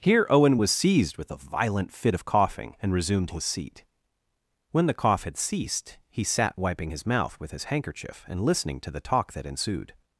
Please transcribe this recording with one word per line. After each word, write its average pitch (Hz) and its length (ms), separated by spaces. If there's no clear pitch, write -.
Here 220 300
Owen 143 260
was 104 160
seized 170 460
with - 160
a - 40
violent 98 560
fit 110 220
of - 100
coughing, 92 560
and 98 140
resumed 90 380
his 82 120
seat. - 400
When 170 160
the 143 80
cough 104 300
had 76 140
ceased - 600
he - 160
sat - 320
wiping 90 360
his 78 160
mouth 110 340
with - 120
his - 140
handkerchief - 600
and 90 140
listening 98 400
to 85 100
the 73 80
talk - 320
that 69 140
ensued. 69 480